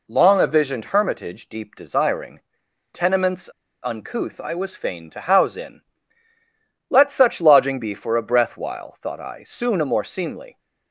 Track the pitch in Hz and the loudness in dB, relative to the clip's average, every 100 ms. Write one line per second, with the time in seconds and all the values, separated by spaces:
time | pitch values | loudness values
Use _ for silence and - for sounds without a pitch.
0 | _ 117 175 196 151 156 135 127 - 202 | _ 4 4 6 4 2 0 -4 -2 -2
1 | 196 113 92 98 - 110 104 - 80 135 | 0 -4 -8 -12 -12 -10 -10 -14 -4 0
2 | 147 87 64 76 _ _ _ _ _ - | 0 -2 -8 -18 _ _ _ _ _ -4
3 | 180 190 185 185 - _ _ _ 123 110 | 0 2 0 -4 -12 _ _ _ -8 -8
4 | 104 240 127 - 139 170 185 - 107 87 | -6 -6 -6 -8 -10 -6 -8 -6 -6 -6
5 | 82 107 156 190 139 98 76 55 _ _ | -12 -12 2 2 2 -4 -12 -16 _ _
6 | _ _ _ _ _ _ _ _ _ 277 | _ _ _ _ _ _ _ _ _ 2
7 | 285 - 247 - 165 143 131 135 113 98 | 2 4 2 4 8 8 6 -4 -6 -6
8 | 117 117 113 120 117 - 76 57 50 _ | -2 -2 2 2 2 -4 -8 -8 -14 _
9 | - 76 67 58 - - 240 190 143 113 | -10 -8 -10 -12 -14 -6 -2 -2 0 -2
10 | 101 - 170 95 60 _ _ _ _ | -2 -6 -6 -8 -14 _ _ _ _